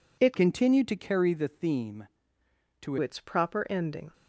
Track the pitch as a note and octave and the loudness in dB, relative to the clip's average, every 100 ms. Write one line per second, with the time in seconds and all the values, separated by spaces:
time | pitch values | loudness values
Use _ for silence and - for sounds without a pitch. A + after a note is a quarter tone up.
0 | _ _ B3+ - F3+ - B3+ C4 B3+ G3+ | _ _ 2 4 2 4 4 4 2 -4
1 | - G3 F3+ E3 D3 _ E3+ C#3 A2 G#2 | -2 0 2 0 -4 _ -4 -2 -4 -10
2 | G2+ _ _ _ _ _ _ _ - C3+ | -18 _ _ _ _ _ _ _ -6 -4
3 | C3+ - - F#3 E3+ G#3 G#3 F#3+ E3 D3 | -4 -8 -4 -2 -2 -4 -4 -4 -4 -8
4 | D#3 _ | -16 _